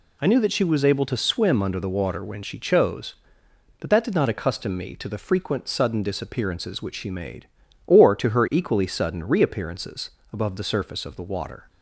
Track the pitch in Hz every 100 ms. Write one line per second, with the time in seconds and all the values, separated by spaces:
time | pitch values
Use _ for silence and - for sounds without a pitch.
0 | _ _ 160 254 208 - 185 151 139 139
1 | 135 123 - - 208 120 98 92 95 95
2 | 95 90 98 104 101 107 - 180 101 -
3 | - - _ _ _ _ _ _ 143 214
4 | 233 180 131 107 131 - 107 90 90 -
5 | 101 104 - 185 - 139 - - 123 113
6 | 98 95 98 - 101 87 - - 104 -
7 | 107 90 71 60 - _ _ _ - 190
8 | 139 101 117 117 110 175 180 107 92 -
9 | 85 87 85 185 - - 82 87 - -
10 | - _ _ 107 107 95 101 107 90 -
11 | 80 76 90 92 76 50 - _